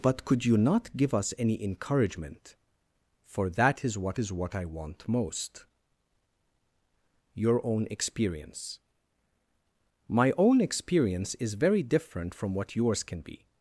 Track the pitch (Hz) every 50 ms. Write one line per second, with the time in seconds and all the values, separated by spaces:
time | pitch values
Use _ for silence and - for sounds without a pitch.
0 | - 127 127 - - - 135 120 117 117 113 107 107 135 190 240 - - - 127
1 | 139 135 - 104 98 - - - 120 113 110 - 104 98 92 - - - 139 139
2 | 117 92 - 87 78 71 - - _ - - _ _ _ _ _ _ _ _ _
3 | _ _ _ _ _ - - - 98 92 87 - 117 135 143 - - 123 104 104
4 | 92 95 92 - 113 98 95 87 90 87 - 98 90 82 80 80 78 76 76 _
5 | - - 113 123 110 82 - - - - _ - - _ _ _ _ _ _ _
6 | _ _ _ _ _ _ _ _ _ _ _ _ _ _ _ _ _ _ _ _
7 | _ _ _ _ _ _ _ 98 107 113 117 123 - 123 110 110 110 - - -
8 | - - _ - 113 95 85 76 71 - - - - - - _ _ _ _ _
9 | _ _ _ _ _ _ _ _ _ _ _ _ _ _ _ _ _ _ _ _
10 | _ - - 117 123 131 - - 185 233 262 262 202 - - - - - 180 170
11 | 135 98 90 87 98 - - - 123 110 104 101 139 185 214 104 139 117 143 156
12 | - - - 90 85 90 - - - 101 95 95 98 - - 113 117 117 104 -
13 | - - - 82 78 - - - _ _ _ _